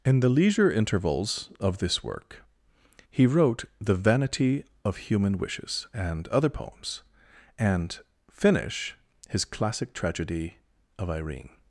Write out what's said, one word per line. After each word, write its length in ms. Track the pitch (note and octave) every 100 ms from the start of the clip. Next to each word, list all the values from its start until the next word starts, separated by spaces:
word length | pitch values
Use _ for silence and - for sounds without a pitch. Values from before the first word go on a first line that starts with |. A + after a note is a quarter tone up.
In 180 | C3 C3
the 80 | B2
leisure 420 | C3 G3+ G3+ G3
intervals 800 | G#2+ G#2+ G2 F2+ C#2+ G2+ - - -
of 180 | G2 F#2
this 260 | - -
work 400 | A1+ G1+ _ - _ _ _ _ _ - _
he 160 | - B2+
wrote 380 | D#3 D3 A2+ - _
"The 140 | G#2+
Vanity 720 | F#2 G#2+ B2+ C3+ - C3 C#3 - _
of 140 | G#2 -
Human 400 | - G#2+ G2 F#2
Wishes" 480 | - - - - -
and 340 | A2+ F2 D#2+ E2+
other 200 | C3 D#3+
poems, 540 | - A1 - - - _ _ _ - - -
and 400 | G#2+ F#2 E2 - - _ _
finish 680 | - G3+ F#3 - - - - _ _ -
his 160 | -
classic 480 | - - G#2+ - B2
tragedy 640 | - F2 E2 E2 E2 E2 _ _ _ _ -
of 100 | F2
Irene. 440 | D#2+ D#2 C2 - _ _